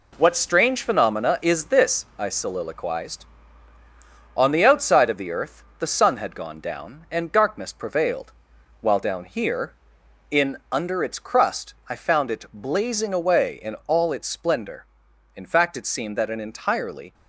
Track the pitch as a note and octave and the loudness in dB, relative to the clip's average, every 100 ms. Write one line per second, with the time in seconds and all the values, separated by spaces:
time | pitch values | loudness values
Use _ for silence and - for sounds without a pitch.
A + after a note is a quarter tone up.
0 | _ - E3 E3+ - F3 A#3+ B3+ - F#3+ | _ 4 4 4 2 2 4 0 0 4
1 | A2+ G#2+ A#2+ F3+ E3+ E3 - C4 C#3+ - | 4 4 0 2 0 0 2 4 4 0
2 | - - G2+ - G#2 F#2 E2 D#2+ F2 E2 | -8 -8 -6 -4 -4 -4 -6 -6 -4 -4
3 | F#2+ - - - - - - - - - | -6 -14 -18 -20 -20 -20 -20 -20 -20 -20
4 | - - _ - C3 D#3 G#3+ C#4+ - D#3+ | -20 -20 _ 2 2 6 4 4 4 4
5 | A#2+ G2 F#2 E2+ D3 - _ _ D#3+ - | 4 0 -4 -6 -6 -12 _ _ -6 2
6 | G#3 A#2 G2+ - D#2+ D#2 E2+ D2 E2 D3 | 2 2 -8 -8 -10 -8 -8 -8 -12 -18
7 | E3 E3 E3 G#3+ G#3 - F#2 - A2 D3+ | -8 -6 0 2 2 -2 -12 -10 -4 0
8 | C#3+ E2 - _ _ _ _ _ A2 G2+ | 0 -2 -10 _ _ _ _ _ 0 2
9 | G2+ F#2 F#2 A3+ G#3 F2 C#3+ _ _ _ | 0 -4 -8 -4 -2 -2 -6 _ _ _
10 | _ _ _ D3 C#3 C3+ _ C3+ F3 F#3 | _ _ _ 0 0 -4 _ -4 -2 -4
11 | C#3 - - B3+ A2+ - - _ - B2 | -4 -6 0 2 2 0 -14 _ -12 -8
12 | - D#3 C3 A2 - G#2+ A#2 F3 A#3+ G#3+ | 0 0 0 -6 -8 -12 -4 -2 -2 -4
13 | G#3 F#3 E3+ E3+ F#2 C#2 G#2+ G#2+ - E3 | -2 -2 2 2 2 -4 -10 -10 -2 0
14 | E3+ C3+ - - E3+ C#3+ F#2+ C#2+ _ _ | 0 -4 -8 -6 -2 -2 -4 -14 _ _
15 | _ _ _ - F#2 E3 F3 C3 - - | _ _ _ -18 0 0 2 -4 -8 -6
16 | A2 G#2+ A2 A2+ G#2+ - - A3+ A2 C#2+ | -6 -2 -2 -4 -8 -6 -4 -2 -4 -10
17 | D#2+ _ | -16 _